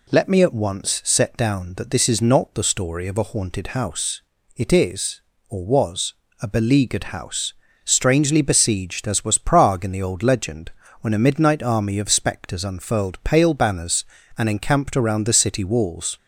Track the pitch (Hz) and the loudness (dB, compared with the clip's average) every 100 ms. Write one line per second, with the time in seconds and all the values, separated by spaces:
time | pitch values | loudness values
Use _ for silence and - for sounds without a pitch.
0 | _ 135 - 190 180 113 104 98 - - | _ 2 4 4 4 2 -4 -4 -4 -6
1 | - - 123 - 113 98 90 90 110 127 | 0 0 0 0 -2 -2 -6 -10 -2 0
2 | - 107 117 143 - - - - 85 85 | 2 2 4 4 2 -4 -2 -2 -4 -6
3 | 92 98 101 113 92 101 90 131 104 - | -4 -4 -4 -4 -6 -6 -6 -6 -6 -6
4 | - - _ _ _ - - 180 107 120 | -8 -8 _ _ _ -8 2 2 2 -4
5 | - - _ _ _ 98 90 135 95 95 | -8 -10 _ _ _ -10 0 2 2 -4
6 | - _ _ _ 104 117 113 143 123 101 | -10 _ _ _ -4 -2 2 2 2 -4
7 | - 87 57 - - - _ _ - - | -6 -10 -8 -8 -8 -10 _ _ -2 2
8 | 131 135 143 156 143 123 - 101 90 - | 4 4 4 2 4 2 2 0 -4 -8
9 | - 101 110 - - 170 123 95 98 95 | -4 -4 -2 -2 4 6 6 2 -4 -4
10 | 92 92 117 123 - 78 82 - - - | -4 0 2 0 -2 -10 -14 -18 -20 -8
11 | 117 107 127 143 156 151 120 113 101 101 | -2 2 2 4 2 2 0 0 0 -4
12 | 101 - - - - 92 98 90 - 113 | -2 0 -2 -6 -10 -8 -8 -8 -4 -2
13 | 95 - - 156 165 143 117 90 85 - | -2 -4 2 4 4 2 0 0 -4 -6
14 | - - _ - 110 104 - 143 135 139 | -6 -20 _ -4 -2 -2 0 0 2 0
15 | 113 107 107 107 107 - 90 120 95 85 | 0 0 2 2 0 -4 -2 0 0 -4
16 | - - | -10 -10